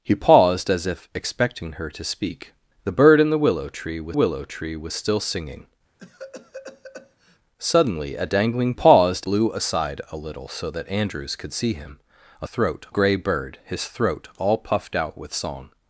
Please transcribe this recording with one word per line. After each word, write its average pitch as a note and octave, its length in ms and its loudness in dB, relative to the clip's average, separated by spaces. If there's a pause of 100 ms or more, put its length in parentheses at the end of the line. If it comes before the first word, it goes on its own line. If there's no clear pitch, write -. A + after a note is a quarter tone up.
He D3 120 2
paused F#2 540 6
as F2+ 180 0
if F2 260 -6
expecting - 600 -4
her D#2+ 180 -8
to - 120 -14
speak. - 500 -8 (300)
The G2 80 -4
bird D3 280 8
in D3+ 100 4
the D#3 80 0
willow F2+ 320 0
tree E2 300 -8
was D#2+ 180 -6
willow E2 320 0
tree D#2+ 300 -8
was D#2 180 -8
still G#2 280 -2
singing. F#2+ 460 -8 (1900)
Suddenly F#2+ 560 0
a F2+ 100 -4
dangling A#2 480 0
paused F#2 540 6
blew G#2 280 2
aside D#2 500 -4 (100)
a D#2+ 60 -8
little D#2 300 -10
so - 240 -8
that D#2+ 180 -10
Andrews F#2 460 -4
could - 180 -10
see A#2 200 -2
him D2 260 -12 (440)
a - 40 -8
throat F2 460 -2
grey G2+ 280 2
bird, D2+ 480 -4
his - 200 -6
throat F#2+ 420 -4 (120)
all G2+ 180 2
puffed - 380 -4
out D#2+ 200 -4
with - 160 -14
song. D2 400 -8 (200)